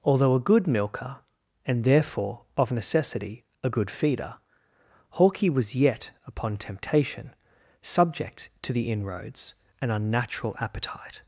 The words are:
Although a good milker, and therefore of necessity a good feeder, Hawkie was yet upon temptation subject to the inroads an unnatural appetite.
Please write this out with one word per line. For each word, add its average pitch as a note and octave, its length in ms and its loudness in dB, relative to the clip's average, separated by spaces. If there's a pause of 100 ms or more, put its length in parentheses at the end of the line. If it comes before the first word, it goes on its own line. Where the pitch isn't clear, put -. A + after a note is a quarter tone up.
Although C3+ 320 4
a C3 40 4
good F#3+ 260 4
milker, A#2+ 520 -2 (480)
and A#2+ 180 0
therefore A2+ 580 2 (160)
of B2+ 140 2
necessity A2+ 760 -2 (180)
a C3 60 0
good A2+ 240 0
feeder, - 440 -2 (800)
Hawkie F#3+ 380 4
was C3 220 0
yet B2+ 360 2 (140)
upon G#2+ 320 -6
temptation - 760 -2 (500)
subject - 680 -2 (120)
to - 120 -4
the A#2 180 0
inroads G2+ 640 -6 (260)
an B2 100 -2
unnatural A2 680 -2
appetite. - 580 -8 (100)